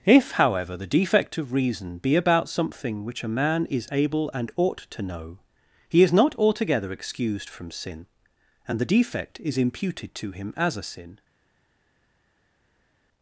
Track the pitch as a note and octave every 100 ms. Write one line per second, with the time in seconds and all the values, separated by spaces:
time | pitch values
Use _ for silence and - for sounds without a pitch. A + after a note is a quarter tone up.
0 | - C4+ - - C#3 F#2+ F2+ F2+ F#2 D#3
1 | F#3+ G#3 - - C3+ C3 B2+ G2 F#2 F2
2 | C3 D#3+ F3 E3+ - - E3 - B2+ G#2
3 | G#2+ A#2 A2+ A#2 D3 E3 E3 C3 - C#3+
4 | D3 D#3 D#3 B2+ A#2 - F3+ - - -
5 | F#2+ E2+ D#2+ F2+ _ _ _ _ _ E3
6 | F3+ F3 D4 - G#3+ G#3 F#3 B2+ F#2+ F#2+
7 | - - A#2 G2 - - E2+ - G2 D#2+
8 | F2 _ _ _ _ _ - G#2+ A#2 A3+
9 | A#3+ G#2 - - D#3+ B2+ B2 - F#3+ -
10 | G2+ - G#2 F#2 G2+ - E3+ G#2+ - -
11 | F2 G2 _ _ _ _ _ _ _ _
12 | _ _ _ _ _ _ _ _ _ _
13 | _ _